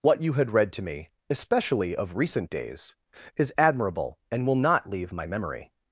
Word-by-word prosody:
What 155 +1 +6
you 160 -1 +1
had 135 -4 +2
read 105 -4 +4
to - - -4
me, 80 -2 -8 0.2
especially 145 - +1
of 90 -3 -5
recent - - 0
days, - - -7 0.4
is 145 -4 +1
admirable 130 - +3
and 125 +2 -1
will 135 0 +4
not 155 - +4
leave 90 -2 -6
my 90 -2 -7
memory. 85 - -6
120 Hz, 180 wpm, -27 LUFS, 90-150 Hz, 0.4 s, What